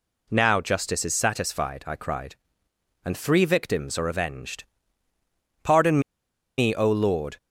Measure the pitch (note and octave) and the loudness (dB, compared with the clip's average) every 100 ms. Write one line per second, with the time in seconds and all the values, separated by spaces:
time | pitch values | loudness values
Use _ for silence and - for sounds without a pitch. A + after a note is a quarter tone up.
0 | _ _ _ A2 A2+ G2+ - F#2+ - F2 | _ _ _ 2 4 2 0 -4 -2 -4
1 | E2+ - A2+ - G2 - C#2 C#2 - D#2 | -4 0 0 0 -6 -4 -6 -6 -10 -8
2 | - C#2 C2+ - _ _ _ _ _ _ | -6 -6 -8 -18 _ _ _ _ _ _
3 | F2+ F2 - E3 F3 F3 - F2 C#2 - | -8 -6 0 2 2 0 0 -4 -4 -4
4 | E2 F2 E2 C2+ B1+ - - _ _ _ | -4 -2 -6 -6 -14 -14 -18 _ _ _
5 | _ _ _ _ _ _ - D#3+ E3 D3+ | _ _ _ _ _ _ 4 4 6 2
6 | - _ _ _ _ - A#2 G#2+ G#2+ G#2+ | 0 _ _ _ _ 0 0 2 2 4
7 | G#2 E2+ D2 - _ | 2 0 -4 -10 _